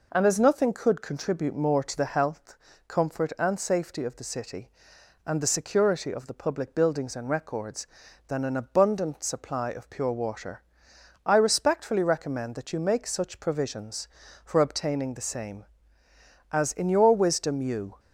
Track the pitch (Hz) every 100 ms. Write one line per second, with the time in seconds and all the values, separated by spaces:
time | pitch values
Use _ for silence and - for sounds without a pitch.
0 | _ 180 202 196 247 302 254 - 240 180
1 | - 143 - 175 147 139 151 143 135 -
2 | 139 147 143 156 - - _ - _ -
3 | 160 - 160 - 175 196 - 180 - -
4 | 127 - 120 127 110 95 117 _ - -
5 | - _ - 156 143 - - 202 208 175
6 | 143 120 - 127 160 139 127 - 165 143
7 | 127 127 120 156 - 113 107 - - -
8 | - - _ 135 135 131 120 180 202 208
9 | 165 147 - - - 135 120 - - -
10 | 131 120 117 107 95 - _ _ _ -
11 | - _ - 208 220 - 285 330 - 208
12 | 170 160 147 131 117 120 - 165 170 240
13 | - - 180 - - 151 131 110 107 -
14 | - - - - - 165 147 - 151 143
15 | 131 123 - 127 104 101 - _ _ _
16 | _ _ - _ _ 156 147 - 180 190
17 | 226 220 180 165 151 143 131 117 98 -
18 | _